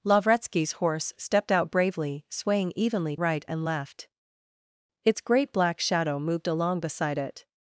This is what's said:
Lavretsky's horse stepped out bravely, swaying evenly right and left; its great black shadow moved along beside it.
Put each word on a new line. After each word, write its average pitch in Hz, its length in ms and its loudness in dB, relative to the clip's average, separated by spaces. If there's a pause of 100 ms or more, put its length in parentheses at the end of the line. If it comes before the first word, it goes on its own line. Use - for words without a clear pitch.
Lavretsky's 202 680 2
horse 160 440 -2
stepped - 340 0
out 175 180 2
bravely, 160 580 -2
swaying 202 480 -2
evenly 185 400 0
right 160 320 -2
and 160 160 -4
left; 156 460 -6 (960)
its 220 160 2
great 262 320 2
black 175 260 0
shadow 160 400 0
moved 165 300 -2
along 170 320 0
beside 151 360 -2
it. - 280 -8 (160)